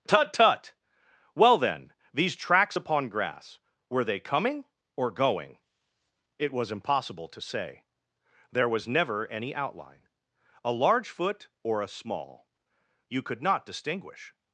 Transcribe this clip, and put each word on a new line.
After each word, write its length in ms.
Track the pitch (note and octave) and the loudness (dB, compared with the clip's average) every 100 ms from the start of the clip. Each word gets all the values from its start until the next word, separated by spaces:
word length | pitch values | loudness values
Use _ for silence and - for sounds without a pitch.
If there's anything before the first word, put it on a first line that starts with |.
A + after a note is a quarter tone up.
| - | 4
"Tut 260 | - C#4+ | 4 4
tut! 400 | - A3 A2+ - _ _ _ _ _ _ | 6 6 6 -8 _ _ _ _ _ _
Well, 220 | - A3+ A3 | 6 6 8
then, 360 | A#2 D2+ C#2 _ _ | 2 -2 -12 _ _
these 220 | B2 F3+ | -2 -2
tracks 420 | - - F3+ G3+ F3+ | -2 2 4 4 -2
upon 340 | - D3+ C3 | 0 -2 0
grass, 500 | G#2 F2+ D2+ - - _ _ _ | -4 -4 -6 -20 -20 _ _ _
were 140 | B2+ | -2
they 160 | A2 G2 | 0 -4
coming 460 | - C#3+ A3+ D4 - _ _ - | -2 0 0 -4 -12 _ _ -4
or 160 | B2 | -4
going?" 460 | F#2 C3+ F#2 C#2 - _ _ _ _ _ _ _ _ | 0 0 0 -6 -18 _ _ _ _ _ _ _ _
"It 140 | D3 | -4
was 200 | B2+ A2 | -2 -4
impossible 560 | G#2 - C#3 - F2+ E2 | -6 0 -2 -2 -12 -14
to 140 | - | -14
say. 420 | - A#2 E2 C2 _ _ _ _ _ _ _ | -8 -6 -6 -12 _ _ _ _ _ _ _
There 160 | B2 A#2+ | 0 0
was 200 | A2+ G2+ | 0 0
never 400 | C#3+ D#3 G#2 A2 | 0 0 -4 -6
any 260 | A2 B2+ | -8 -8
outline." 540 | C#3+ C#3 F2 C#2 C#2+ _ _ _ _ _ _ | -6 -8 -10 -20 -20 _ _ _ _ _ _
"A 80 | A#2 | -4
large 380 | A#2+ D3 A#3+ G#3+ | 2 4 4 0
foot 380 | - F3+ G#3 - _ | -4 -4 -4 -14 _
or 180 | A2+ G#2+ | -2 -2
a 60 | G2+ | -2
small?" 600 | - A#2 F2+ C#2 B1 _ _ _ _ _ _ _ | -8 -8 -8 -8 -16 _ _ _ _ _ _ _
"You 140 | B2+ | -8
could 200 | - A#2 | -6 -4
not 240 | E3+ F3 - | 0 -2 -4
distinguish." 680 | F#2 C#3+ F3+ - - - _ _ | -10 -8 -8 -10 -18 -20 _ _